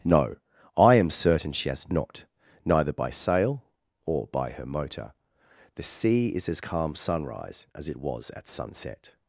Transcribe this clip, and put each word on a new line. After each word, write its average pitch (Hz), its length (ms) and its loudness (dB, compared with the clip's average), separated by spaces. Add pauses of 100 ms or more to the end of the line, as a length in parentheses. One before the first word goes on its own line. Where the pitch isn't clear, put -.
No, 76 340 4 (400)
I 113 180 10
am 92 140 4
certain 80 420 2
she - 180 -2
has 67 200 -8
not, - 360 -4 (400)
neither 78 280 2
by 64 160 -6
sail, 101 540 0 (420)
or 76 220 -2
by 65 240 -4
her 62 140 -12
motor. 69 480 -8 (640)
The - 80 -8
sea 117 460 2
is - 200 -2
as 82 100 -4
calm 80 360 -4
sunrise 69 720 -6 (100)
as 73 120 -10
it 73 100 -8
was 64 340 -8
at - 160 -12
sunset. - 680 -8 (140)